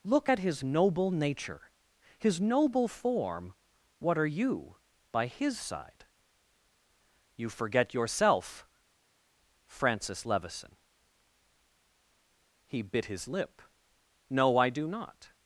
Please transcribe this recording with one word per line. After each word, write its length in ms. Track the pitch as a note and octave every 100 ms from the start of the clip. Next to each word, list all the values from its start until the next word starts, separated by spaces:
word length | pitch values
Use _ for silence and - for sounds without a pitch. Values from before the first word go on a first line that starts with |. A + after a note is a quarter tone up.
Look 280 | F#3+ C#4+ C#4+
at 100 | B3
his 240 | F#3 C#3+
noble 480 | C3+ D3+ G3 E3+ F#3+
nature, 640 | F3 C#3+ C#3 - D2 - _ _ _ _ _
his 200 | A3 E3+
noble 480 | G#3 B3+ D4+ B3+ A#3+
form; 680 | - B3 A#3+ G2 E2+ F2+ - _ _ _ _
what 180 | D#3+ D#3+
are 100 | D#3
you 500 | D3+ C4 F#2 C2+ - _ _ _
by 160 | A#2 B2
his 320 | - C#4+ A#3
side? 460 | - D2+ B1+ _ - _ _ _ _ _ _ _ _ _ _ _ _
You 140 | - A#2
forget 440 | - A2 B2 A#2+
yourself, 720 | B2 A2+ - G#3+ G#2 - - - _ _ _ _ _ _ _ _ _
Francis 600 | _ - C3 G#2+ - F#2+
Levison." 520 | A#2 G2 E2 - - _ _ _ _ _ _ _ _ _ _ _ _ _ _ _ _ _ _ _
He 160 | _ C3
bit 240 | G2+ A#2+
his 220 | G#2+ F#2+ -
lip. 340 | F#3 - - - _ _ _ _ _ _
"No, 280 | C3 C3 B2
I 120 | B2
do 180 | B2 D#3
not." 440 | G#3+ G3+ - - _